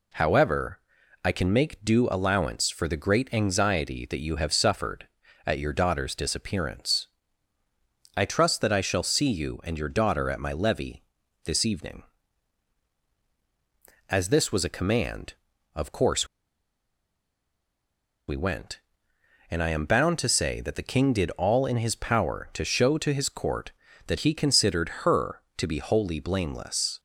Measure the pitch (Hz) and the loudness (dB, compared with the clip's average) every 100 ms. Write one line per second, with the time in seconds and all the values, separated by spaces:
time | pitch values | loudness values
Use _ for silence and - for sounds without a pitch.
0 | _ - 78 110 139 71 64 - _ _ | _ 0 4 6 4 2 -4 -10 _ _
1 | _ _ 92 - 92 110 156 - 107 113 | _ _ -2 2 2 4 2 -2 2 4
2 | 120 95 95 98 69 57 - - 82 78 | 4 0 2 2 0 -2 -4 -2 -2 -2
3 | 98 107 131 113 101 92 104 90 69 64 | 2 2 2 0 0 2 2 2 -2 -6
4 | 60 69 78 78 78 - 113 95 55 - | -6 -6 -4 -2 0 2 2 2 -6 -8
5 | - _ _ _ - 73 73 71 90 76 | -18 _ _ _ -4 -2 -2 2 2 0
6 | 65 - 71 - - 98 71 50 - - | -4 -4 -4 -4 -4 -4 -4 -6 -2 -2
7 | - _ _ _ _ _ _ _ _ _ | -2 _ _ _ _ _ _ _ _ _
8 | - - 98 - 170 - 110 101 - 92 | -10 -4 -2 2 2 2 0 0 0 -2
9 | - - 147 92 69 58 - 80 76 80 | 0 0 0 0 -4 -6 -8 -4 -2 0
10 | 110 73 65 62 71 71 110 87 65 60 | 0 0 -2 -2 -4 -2 0 0 -6 -10
11 | _ _ _ _ - 80 113 92 - - | _ _ _ _ -4 -2 0 -2 -8 -14
12 | - _ _ _ _ _ _ _ _ _ | -20 _ _ _ _ _ _ _ _ _
13 | _ _ _ _ _ _ _ _ - _ | _ _ _ _ _ _ _ _ -20 _
14 | _ 95 92 147 - 101 85 - 92 113 | _ -2 2 2 2 0 -2 -2 0 0
15 | 67 55 - - _ _ _ 78 76 - | 0 -6 -14 -18 _ _ _ -8 -8 0
16 | 120 - - _ _ _ _ _ _ _ | 2 2 -4 _ _ _ _ _ _ _
17 | _ _ _ _ _ _ _ _ _ _ | _ _ _ _ _ _ _ _ _ _
18 | _ _ - 69 92 65 - - _ _ | _ _ -8 -4 -2 -4 -10 -18 _ _
19 | _ _ _ _ _ 85 82 78 76 113 | _ _ _ _ _ -2 0 0 2 2
20 | 160 170 123 - 71 58 71 - - 127 | 4 0 0 0 0 -2 -6 -8 -2 2
21 | 135 107 82 - 92 123 135 120 113 - | 4 4 0 0 2 2 2 -2 -2 -4
22 | - 117 80 50 - - 82 - 123 156 | 0 0 0 -4 -10 -6 -4 2 2 2
23 | - 139 131 - 80 60 - _ _ - | -2 -2 -4 -4 -4 -4 -8 _ _ -20
24 | - - 151 156 147 - 104 85 85 - | -4 0 2 2 2 4 4 2 -2 0
25 | 175 113 60 - _ - 82 76 - 110 | 2 2 0 -10 _ -6 -4 -4 2 0
26 | 98 78 87 95 80 62 - - - - | 2 -4 -2 -2 -2 -6 -6 -4 -4 -4